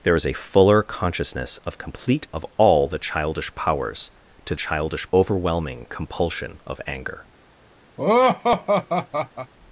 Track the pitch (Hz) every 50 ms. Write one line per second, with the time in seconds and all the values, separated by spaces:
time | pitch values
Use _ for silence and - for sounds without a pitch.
0 | - 95 85 80 - 71 67 - - - - 101 95 101 104 107 104 - - -
1 | 92 87 87 - 73 - - 67 62 - - - _ 87 - - - 78 - -
2 | - 123 127 156 - - - 82 - - _ - 110 104 85 73 71 69 76 78
3 | - - - 80 76 78 78 80 73 - _ - - - 78 69 62 57 55 -
4 | - - _ _ _ _ - - - - - - - - 80 78 78 80 80 76
5 | - - - 92 92 - 104 92 87 87 82 85 80 69 64 60 60 - - -
6 | 80 - - - 87 82 - - - - - - _ - 71 - - - 71 67
7 | 62 - - - - - _ _ _ _ _ _ _ _ _ _ _ _ _ -
8 | 143 175 220 247 254 254 - - - 240 226 - - - 208 185 - _ 170 180
9 | 170 _ - 147 147 - _ 127 127 _ _ _ - -